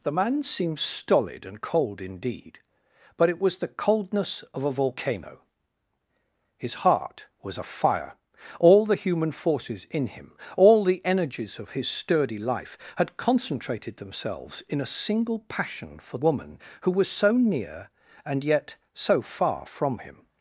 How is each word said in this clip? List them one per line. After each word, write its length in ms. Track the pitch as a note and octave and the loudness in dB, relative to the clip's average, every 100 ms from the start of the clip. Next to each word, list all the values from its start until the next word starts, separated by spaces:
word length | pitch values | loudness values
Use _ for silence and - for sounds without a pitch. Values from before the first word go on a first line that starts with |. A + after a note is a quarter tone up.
The 80 | D3+ | -2
man 300 | D#3 G#3+ C#4+ | 0 0 -2
seemed 380 | C#4 - E3+ D3+ | -4 -2 -2 -2
stolid 640 | - - - F3 F#2+ B1+ | -4 -6 2 2 2 -8
and 160 | F#2+ G#2 | -14 -10
cold 400 | - - A#2+ G2 | -2 0 0 -4
indeed, 580 | F#2+ F#2 B2 G#2+ - - _ _ _ _ - _ | -10 -6 -6 -8 -14 -20 _ _ _ _ -20 _
but 120 | E3+ | 2
it 100 | E3+ | 4
was 180 | F#3+ - | 0 0
the 100 | F3 | -8
coldness 760 | - - A3 F#3+ G3+ F#3+ - - | -2 2 2 0 -2 -2 -8 -10
of 100 | - | -4
a 80 | C#3+ | -2
volcano. 720 | C3 C3+ C3 - G2+ D2 C#2+ _ _ _ _ _ _ _ _ _ _ _ _ | 0 -2 0 -4 -4 -8 -18 _ _ _ _ _ _ _ _ _ _ _ _
His 280 | A#2+ - | -8 2
heart 420 | F#3 A#2 C#2+ - - _ | 2 2 -2 -14 -20 _
was 160 | G2 F#2+ | -10 -8
a 40 | |
fire. 520 | - - - F#2+ C#2 - _ _ - - | -10 0 0 0 -4 -16 _ _ -20 6
All 280 | E3+ G3+ G#3+ | 8 8 6
the 80 | |
human 360 | G3+ F#3 E3+ D#3+ | 0 0 0 -2
forces 540 | - E3+ C#3 - G#2 - | -2 -2 -2 -4 -10 -6
in 160 | D#3+ B2+ | -4 -4
him, 280 | - C#2+ _ - - | -6 -20 _ -10 8
all 260 | G3 A3+ | 8 8
the 220 | F#3 F#3 | 4 0
energies 540 | F3+ F#3+ D#3+ - G#2+ - | 0 0 0 -4 -8 -10
of 120 | G#2 | -8
his 160 | C#3 B2+ | -6 -6
sturdy 520 | - - E3 C3 G#2+ | -6 0 2 2 -2
life, 380 | A2+ A2+ D2 - - | -2 -4 -6 -18 -16
had 200 | - E3+ - | -2 -2 0
concentrated 800 | - B3 - C3 - A2+ - - | 2 2 0 -6 -4 -6 -8 -12
themselves 680 | G2 - A2 D#2 B1+ - - | -12 -8 -8 -8 -10 -16 -6
in 140 | C#3+ | -6
a 120 | B2+ | -4
single 460 | - - A3 A#3 A3+ _ | -6 -2 -2 -2 -4 _
passion 520 | - - - D2+ D2 | -6 -6 -8 -14 -16
for 180 | - C#3 | -12 0
woman 400 | D#3 C3 D2 - - - | 2 2 -4 -18 -20 -4
who 100 | F#3 | -2
was 180 | F#3 F#3+ | 0 0
so 240 | - G3+ | 2 4
near 560 | B3 A#3 D3+ D#2+ D#2+ G#2 _ _ - | 4 4 2 -4 -10 -16 _ _ -16
and 180 | D#3 C#3 | -4 -4
yet 320 | C#3+ D3+ - - _ | 2 0 0 -20 _
so 280 | - - E3+ | -8 2 2
far 440 | - - E3+ D2 | 0 -2 0 0
from 340 | C#2+ - C#3+ A#2+ | -10 -4 -2 -2
him. 280 | - - _ _ | -10 -20 _ _